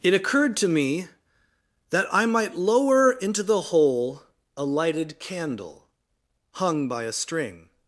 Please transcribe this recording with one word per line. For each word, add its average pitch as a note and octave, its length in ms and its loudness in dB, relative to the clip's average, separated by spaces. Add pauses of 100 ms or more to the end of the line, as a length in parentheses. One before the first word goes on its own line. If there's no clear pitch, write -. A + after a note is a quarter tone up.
It F#3 120 4
occurred B3 420 0
to G3+ 100 0
me D#3 400 0 (840)
that F3+ 200 0
I G3+ 140 2
might A3+ 300 0
lower C4 560 4
into G#3 320 -4
the G3 180 2
hole C#3 640 2 (340)
a C#3+ 80 -4
lighted D#3 540 -2
candle A#2+ 720 -10 (640)
hung D#3 340 -2
by A#2+ 160 -6
a A2+ 100 -6
string. G2+ 560 -8 (180)